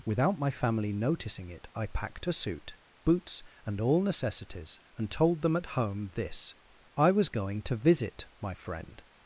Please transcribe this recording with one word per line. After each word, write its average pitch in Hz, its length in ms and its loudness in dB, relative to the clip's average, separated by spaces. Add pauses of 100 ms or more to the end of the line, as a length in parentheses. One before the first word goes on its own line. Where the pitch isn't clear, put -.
Without 131 340 2
my 143 100 2
family 110 440 0
noticing 104 560 -2
it 87 260 -14
I 110 120 -2
packed - 400 -4
a 175 60 0
suit, - 440 -4 (280)
boots, - 380 2 (220)
and 104 140 -4
all 135 220 4
necessities, 101 800 -4 (180)
and 107 120 -2
told 165 320 2
them 160 140 2
at - 220 -4
home 104 360 -2
this - 420 -4 (420)
I 156 140 6
was 196 180 2
going 101 340 -2
to - 120 0
visit 120 520 2 (140)
my 98 120 -6
friend. 82 500 -10 (220)